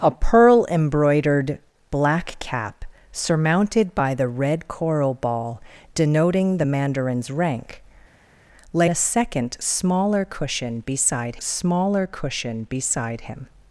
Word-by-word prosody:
A - - +7
pearl 235 0 +6
embroidered 150 -2 +2 0.3
black 145 +4 0
cap, - - -7 0.3
surmounted 180 +5 +1
by 135 -1 0
the 130 -1 0
red 140 +6 -2
coral 155 -5 -1
ball 115 -2 -5 0.3
denoting 175 +4 +2
the 155 - 0
mandarin's 135 -3 -2
rank, 150 -4 -4 0.9
lay 170 +1 +3
a 170 - -1
second 150 - 0
smaller 195 +2 +1
cushion 125 -9 -5
beside 120 -1 0
smaller 185 +2 0
cushion 120 -9 -6
beside 115 -1 -3
him. 130 -1 -14
150 Hz, 110 wpm, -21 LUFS, 130-175 Hz, 0.9 s, A